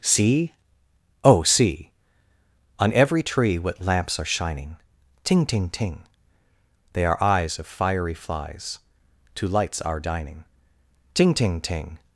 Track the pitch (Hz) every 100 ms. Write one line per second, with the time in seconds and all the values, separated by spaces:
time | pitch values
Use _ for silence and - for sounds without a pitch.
0 | - - 104 143 165 _ _ _ _ _
1 | _ _ 139 98 78 - 113 - - _
2 | _ _ _ _ _ _ _ - 101 117
3 | 139 165 - - 113 85 90 - 90 90
4 | 87 - 80 - 85 71 73 80 _ _
5 | _ _ - 185 151 110 87 - 107 78
6 | - _ _ _ _ _ _ _ _ 90
7 | 85 - 101 95 82 - 80 - 95 95
8 | 87 82 - 80 73 82 - - _ _
9 | _ _ _ - 98 101 92 - 82 80
10 | 85 82 73 78 - _ _ _ _ _
11 | _ - 180 156 110 82 - 82 78 80
12 | _